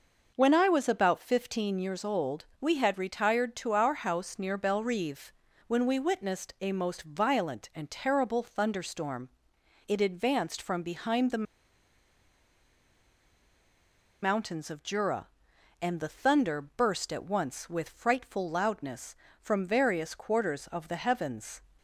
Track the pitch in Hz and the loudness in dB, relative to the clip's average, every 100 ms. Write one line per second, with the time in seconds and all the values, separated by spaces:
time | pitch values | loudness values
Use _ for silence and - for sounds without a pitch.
0 | _ _ _ - 269 311 381 311 247 196 | _ _ _ 4 8 8 8 4 2 4
1 | 185 170 - 247 - 226 208 190 190 185 | 4 4 2 0 0 -4 -2 -2 -4 -4
2 | 208 202 135 147 - _ 285 302 226 196 | -2 0 0 -4 -10 _ -2 2 2 2
3 | 190 - 214 233 247 233 240 208 240 294 | -6 0 2 2 0 -4 0 2 2 2
4 | 196 170 185 - 190 196 196 202 226 226 | -2 -2 -4 -6 -4 -2 0 0 0 -2
5 | 160 139 - _ _ _ _ 233 247 269 | -4 -6 -16 _ _ _ _ 2 2 2
6 | 294 381 196 190 - - 196 190 180 175 | 0 -2 -2 -6 -8 -6 -4 -2 -2 -4
7 | 160 151 226 269 165 117 - - 147 - | -10 -2 2 2 -2 -6 -12 -12 -12 -4
8 | 269 277 240 233 233 - 214 196 165 - | 0 2 2 -2 -4 -2 -2 -2 -6 -6
9 | 147 123 127 _ _ _ _ _ - 202 | -6 -6 -10 _ _ _ _ _ -4 0
10 | 202 180 240 269 170 - - 180 170 170 | 0 2 0 0 -2 -6 -4 -4 -4 -6
11 | 226 233 254 233 214 _ _ _ _ _ | 0 2 2 0 -4 _ _ _ _ _
12 | _ _ _ _ _ _ _ _ _ _ | _ _ _ _ _ _ _ _ _ _
13 | _ _ _ _ _ _ _ _ _ _ | _ _ _ _ _ _ _ _ _ _
14 | _ _ 190 214 208 165 147 151 - 202 | _ _ 0 0 -2 -8 -8 -10 -4 -2
15 | 196 117 - _ _ _ _ _ 175 170 | 0 -2 -6 _ _ _ _ _ -4 -4
16 | 156 - 254 294 202 147 143 - 240 180 | -6 0 4 4 2 -2 -8 0 2 2
17 | - 151 160 202 139 - - 170 156 - | -4 -8 -2 -2 -2 -6 -6 -6 -6 -4
18 | 233 262 - 202 180 170 208 202 139 117 | 0 0 -2 -6 -2 0 0 -2 -8 -8
19 | - - - _ - 202 180 233 262 175 | -12 -18 -20 _ -2 -2 2 2 4 2
20 | 160 - - 220 202 143 - 170 160 170 | -4 -10 0 0 0 -4 -6 -8 -6 -4
21 | 240 247 151 110 - - - _ | 0 0 -2 -6 -12 -16 -20 _